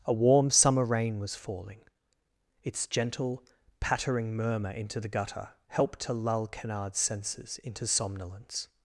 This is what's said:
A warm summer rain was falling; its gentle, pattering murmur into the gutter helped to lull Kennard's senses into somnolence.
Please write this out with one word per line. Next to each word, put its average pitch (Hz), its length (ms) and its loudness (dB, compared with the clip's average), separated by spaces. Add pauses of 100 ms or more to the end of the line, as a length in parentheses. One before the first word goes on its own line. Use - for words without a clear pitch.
A 131 100 0
warm 131 360 8
summer 131 340 6
rain 113 360 0
was 101 160 -6
falling; 98 460 -10 (800)
its - 240 -4
gentle, 123 580 -2 (340)
pattering 117 560 0
murmur 110 360 0
into 107 280 -6
the 107 140 -6
gutter 98 380 -4 (180)
helped - 320 0
to - 120 -4
lull 113 340 0
Kennard's 101 520 -6
senses - 640 -4
into 117 220 -8
somnolence. 98 800 -4 (160)